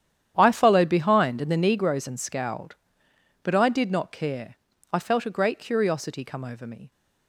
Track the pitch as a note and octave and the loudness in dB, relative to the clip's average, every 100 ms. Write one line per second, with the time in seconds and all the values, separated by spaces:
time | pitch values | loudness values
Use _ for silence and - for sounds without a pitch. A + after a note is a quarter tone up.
0 | _ _ _ - G#3+ A3+ A#3 F#3+ E3+ F3 | _ _ _ 4 4 6 6 6 4 2
1 | D#3+ G#3+ D3 A#2+ D3 E3 F#3 A3 F#3 C#3 | 2 2 2 -2 -2 0 0 0 -2 -2
2 | C3 B2+ - C#3 B2 A2 - - _ _ | -6 -10 -8 -6 -6 -8 -12 -20 _ _
3 | _ _ _ _ - F#3+ B3 B3 A3+ F3+ | _ _ _ _ -2 2 2 2 -2 -2
4 | - - D3+ C3 A2+ - _ _ _ F3+ | -4 -6 -6 -6 -12 -20 _ _ _ -6
5 | - A#3 A3+ G3 G3 - - A3+ G3+ D#3+ | 0 -2 -2 -2 -2 -2 -4 0 0 0
6 | - C#3+ B2+ C3+ B2+ A#2 A#2+ A2+ C#3+ _ | -6 -10 -10 -10 -10 -12 -14 -14 -18 _
7 | _ _ | _ _